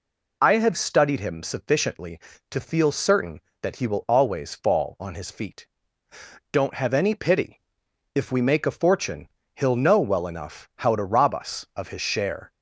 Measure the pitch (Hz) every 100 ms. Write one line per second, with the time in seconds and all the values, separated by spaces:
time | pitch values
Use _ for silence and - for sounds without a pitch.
0 | _ _ _ _ 151 220 226 170 - 165
1 | 147 135 98 82 - 85 - 151 - -
2 | 85 85 - - _ 127 - 160 151 -
3 | - 196 87 78 _ _ 95 - 123 104
4 | - 123 131 87 73 - 107 85 73 -
5 | 98 85 92 - 101 - - _ _ _
6 | _ - - - _ 143 135 - 127 131
7 | 196 214 156 175 - _ _ _ _ _
8 | _ 139 - 127 123 151 139 - 170 190
9 | - 78 90 _ _ - 135 120 143 208
10 | 110 95 87 85 76 - - _ 123 107
11 | 95 113 139 85 - - - - 92 90
12 | - 113 98 76 - _